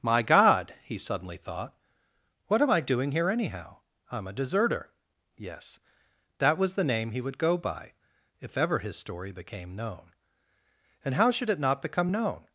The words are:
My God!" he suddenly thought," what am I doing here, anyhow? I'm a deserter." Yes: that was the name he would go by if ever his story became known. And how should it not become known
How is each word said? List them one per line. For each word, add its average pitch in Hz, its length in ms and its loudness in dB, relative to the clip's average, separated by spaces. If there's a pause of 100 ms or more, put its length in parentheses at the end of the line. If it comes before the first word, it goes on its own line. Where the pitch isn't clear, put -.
My 117 200 4
God!" 151 520 6 (100)
he 107 140 -6
suddenly 90 400 -4
thought," 90 400 -8 (720)
what 220 140 2
am 277 80 2
I 175 120 4
doing 131 300 0
here, 170 180 0
anyhow? 95 520 -4 (300)
I'm 104 160 -6
a 95 60 -8
deserter." 135 580 0 (460)
Yes: - 420 -12 (600)
that 151 180 4
was 185 160 0
the 190 100 0
name 113 280 0
he 123 100 -4
would 131 160 -6
go 170 200 2
by 85 360 -6 (460)
if - 180 -8
ever 156 220 2
his 92 180 -6
story 92 340 -8
became 90 440 -12
known. 107 380 -8 (920)
And 131 100 0
how 220 160 4
should 240 180 -2
it 208 100 0
not 139 220 2
become 180 300 0
known 196 440 -4